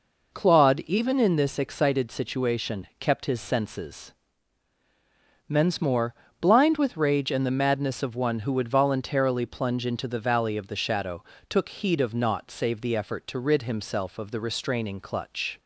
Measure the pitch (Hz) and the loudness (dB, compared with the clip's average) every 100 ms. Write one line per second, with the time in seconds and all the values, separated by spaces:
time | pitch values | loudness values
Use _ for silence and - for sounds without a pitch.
0 | _ _ _ - 196 165 139 139 - 202 | _ _ _ 0 6 8 8 4 0 0
1 | 233 269 214 160 139 - 135 - 143 135 | 0 2 4 4 0 -2 -6 0 2 2
2 | 123 - 120 131 123 117 - 104 90 _ | -2 -4 -4 -2 0 -2 -4 -6 -8 _
3 | - 139 - 120 - 123 104 - 78 - | -2 0 0 -4 -2 -2 -2 -8 -10 -12
4 | - _ _ _ _ _ _ _ _ _ | -20 _ _ _ _ _ _ _ _ _
5 | _ _ _ _ _ 147 170 - 147 123 | _ _ _ _ _ 2 2 2 0 2
6 | 117 - _ _ 175 233 302 311 277 160 | 0 -4 _ _ 4 6 6 2 0 2
7 | 147 143 135 135 131 131 139 139 139 - | 2 2 0 0 0 2 2 2 0 -2
8 | 131 117 123 117 104 127 120 135 139 135 | -4 -2 -2 -2 -2 -2 2 2 2 0
9 | - 139 135 123 120 - 127 123 120 120 | -2 0 0 0 -4 -4 -2 -2 -2 -4
10 | 127 117 117 120 113 107 98 101 - 104 | -4 -4 0 0 0 -4 -6 -8 -2 -2
11 | 95 87 - - _ 202 - - 196 160 | -2 -10 -14 -20 _ -2 -2 -6 -2 0
12 | 120 117 117 98 - - 120 110 120 110 | 0 0 -2 -2 -6 -4 -4 -2 -2 -4
13 | 101 107 - 127 131 151 117 110 - 110 | -4 -8 -8 -6 0 0 0 -6 -4 -4
14 | 95 - 104 113 113 - - 120 110 98 | -4 -8 -8 -6 -6 -6 -4 -4 -4 -8
15 | - 101 - - - - | -6 -8 -6 -8 -8 -10